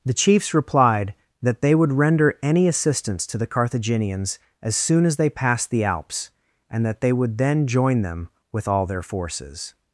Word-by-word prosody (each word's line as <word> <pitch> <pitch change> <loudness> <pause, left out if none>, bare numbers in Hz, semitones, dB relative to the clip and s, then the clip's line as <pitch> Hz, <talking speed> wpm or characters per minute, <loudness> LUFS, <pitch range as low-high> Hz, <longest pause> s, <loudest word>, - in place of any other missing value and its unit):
The 130 - 0
chiefs 200 - +3
replied 120 -9 +3 0.3
that 120 -1 -1
they 145 +2 +5
would 160 -3 +3
render 150 +1 +3
any 165 +6 +3
assistance 125 - -1
to - - -6
the 115 0 -3
Carthaginians 110 -6 -2 0.2
as 110 -1 -2
soon 165 +9 +3
as 165 -4 +1
they 155 -2 +2
passed 120 -4 -1
the 115 -3 0
Alps, 95 -7 -4 0.4
and 115 +1 -2
that 110 -1 -4
they 125 -1 +2
would 125 -3 -1
then 145 +3 +1
join 125 -1 +2
them 85 -3 -8 0.2
with 110 -2 -6
all 100 -1 +1
their 95 -1 -6
forces. 85 -4 -8
120 Hz, 180 wpm, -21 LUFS, 105-145 Hz, 0.4 s, they